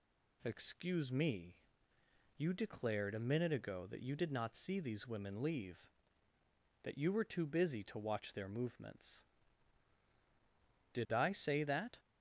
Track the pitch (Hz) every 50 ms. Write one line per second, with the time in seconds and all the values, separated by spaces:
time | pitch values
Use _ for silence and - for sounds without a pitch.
0 | _ _ _ _ _ _ _ _ - 120 104 - - - - _ - 175 180 170
1 | 147 127 127 131 165 160 113 92 85 87 85 - - - _ _ _ _ _ _
2 | _ _ _ - _ - _ - 147 170 185 185 226 - - - - 117 107 104
3 | 101 101 104 110 117 123 143 160 175 170 151 120 - 101 95 92 90 101 110 -
4 | 117 127 143 147 175 160 139 120 117 113 - - - - 190 196 165 123 107 101
5 | - 123 113 101 101 101 98 107 131 160 165 135 98 92 82 - - - _ _
6 | _ _ _ _ _ _ _ _ _ _ _ _ _ _ _ _ - 131 - 139
7 | 143 175 196 226 214 - - 175 165 147 143 165 180 170 131 107 98 - - 113
8 | 104 107 107 101 - - - 104 98 98 101 117 123 120 - - 107 107 - -
9 | - - - - - _ _ _ _ _ _ _ _ _ _ _ _ _ _ _
10 | _ _ _ _ _ _ _ _ _ _ _ _ _ _ _ _ _ _ _ 120
11 | 113 - 113 117 139 180 202 - - - 143 147 151 143 139 156 208 247 - -
12 | _ _ _ _